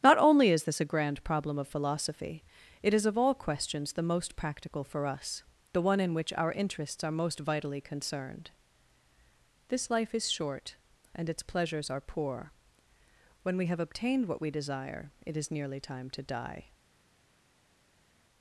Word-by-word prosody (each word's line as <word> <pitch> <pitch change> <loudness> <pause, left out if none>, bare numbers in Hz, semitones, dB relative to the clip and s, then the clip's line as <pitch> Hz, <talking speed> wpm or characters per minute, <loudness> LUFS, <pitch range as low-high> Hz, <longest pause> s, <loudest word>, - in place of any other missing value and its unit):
Not 280 +4 +13
only 290 -6 +10
is 160 -3 +5
this 160 0 0
a - - +3
grand 145 -2 0
problem 150 -2 -1
of 140 -1 -3
philosophy; 150 +2 -2 0.4
it 210 +1 +5
is 215 0 +6
of 215 +1 +3
all 265 +3 +6
questions 150 - -2
the 170 - -2
most 170 +1 0
practical 155 -1 -6
for 145 +1 -3
us, 135 -1 -4 0.3
the 180 - +4
one 195 +2 +5
in 180 -3 +2
which 160 -1 -1
our 165 +1 +1
interests 175 -7 -3
are 155 - -1
most 165 -1 -1
vitally 150 -2 -2
concerned. 140 -1 -6 1.2
This 255 0 -1
life 225 -1 +1
is 225 -1 +2
short; 145 -5 -3 0.4
and 165 0 -5
its 165 - -3
pleasures 160 -5 -2
are 135 +1 -3
poor; 135 -2 -5 0.9
when 185 0 0
we 185 - +1
have 175 0 -1
obtained 245 - +1
what - - -3
we 155 -1 -2
desire, 140 -1 -5
it 160 - -6
is 150 0 -3
nearly 140 -3 -5
time 130 -2 -9
to 135 - -7
die. 135 - -7
155 Hz, 165 wpm, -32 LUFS, 145-180 Hz, 1.2 s, Not